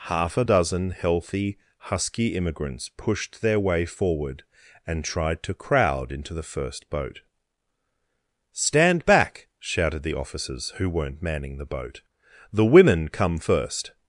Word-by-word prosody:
Half 85 -1 -2
a 125 - +3
dozen 90 -5 +2
healthy, 90 +3 -2 0.2
husky 115 -1 -2
immigrants 75 -8 -5
pushed - - -4
their 110 -1 +2
way 85 -4 +1
forward 80 -7 -3 0.4
and 80 -2 -5
tried 80 +1 -2
to - - -6
crowd 65 -1 +1
into 70 +4 -10
the 80 -1 -7
first - - -8
boat. 75 -3 -7 1.3
"Stand 170 +1 +4
back," - - +5
shouted - - -2
the - - -3
officers 65 -3 -6
who 95 - -2
weren't 75 -2 -5
manning 70 -5 -6
the 70 - -10
boat. - - -10 0.5
"The 110 +1 +3
women 145 - +9
come 85 -2 -1
first." 75 - -1
85 Hz, 135 wpm, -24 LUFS, 75-100 Hz, 1.3 s, women